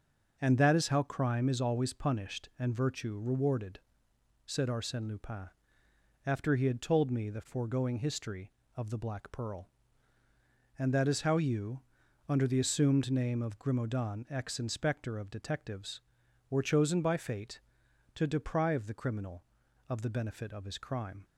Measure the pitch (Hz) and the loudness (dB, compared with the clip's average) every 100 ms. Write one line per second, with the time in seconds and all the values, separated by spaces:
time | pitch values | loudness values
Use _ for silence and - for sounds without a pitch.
0 | _ _ _ _ 135 123 143 160 - 139 | _ _ _ _ 4 8 8 6 4 0
1 | 139 - 127 120 127 127 123 120 127 - | 0 0 0 2 2 2 0 2 -2 -2
2 | 147 117 98 - - - 123 117 131 - | -2 -2 -4 -10 -12 -4 -2 2 0 0
3 | 117 104 117 131 139 127 98 95 _ _ | -6 -4 -2 0 2 0 -4 -14 _ _
4 | _ _ _ _ - - 127 117 - 123 | _ _ _ _ -6 -2 0 -2 -4 -6
5 | 110 107 - 107 92 _ _ _ _ _ | -6 -6 -8 -10 -10 _ _ _ _ _
6 | _ _ - 139 156 135 131 123 - 160 | _ _ -4 0 2 4 2 0 2 4
7 | 139 120 107 107 - 127 117 127 127 120 | 4 0 -2 -6 -6 -4 -2 0 0 -2
8 | 147 - - 92 98 _ _ - 110 113 | -2 -4 -8 -10 -12 _ _ -8 -6 -4
9 | 113 104 - - 113 92 95 _ _ _ | -6 -8 -10 -8 -8 -8 -14 _ _ _
10 | _ _ _ _ _ _ _ - 131 135 | _ _ _ _ _ _ _ -2 2 4
11 | 135 135 156 160 147 110 104 131 _ _ | 4 2 2 4 4 0 -2 -8 _ _
12 | _ _ - 143 131 127 127 - 143 139 | _ _ 0 2 4 2 2 4 6 6
13 | 123 131 123 120 117 107 139 127 117 127 | 4 0 0 -2 -4 -4 0 0 0 -2
14 | 113 104 110 139 - - 117 - 151 147 | -2 -4 -6 -8 -6 -6 -6 -2 -2 -2
15 | 123 107 101 110 - 156 - 98 101 - | -6 -6 -8 -10 -6 -6 -6 -10 -10 -14
16 | _ _ _ _ _ 135 131 151 151 175 | _ _ _ _ _ -2 4 4 4 2
17 | 160 170 - 107 104 - _ _ _ _ | 2 -2 -4 -6 -8 -16 _ _ _ _
18 | _ - 156 151 - 165 160 147 104 104 | _ -2 0 0 0 0 2 0 -2 -4
19 | 131 107 98 87 _ _ _ _ - 123 | -4 -4 -6 -12 _ _ _ _ -6 -4
20 | 120 117 110 - 107 104 98 - - 127 | -2 -2 -4 -6 -10 -8 -10 -10 -4 -4
21 | 101 98 - | -4 -10 -18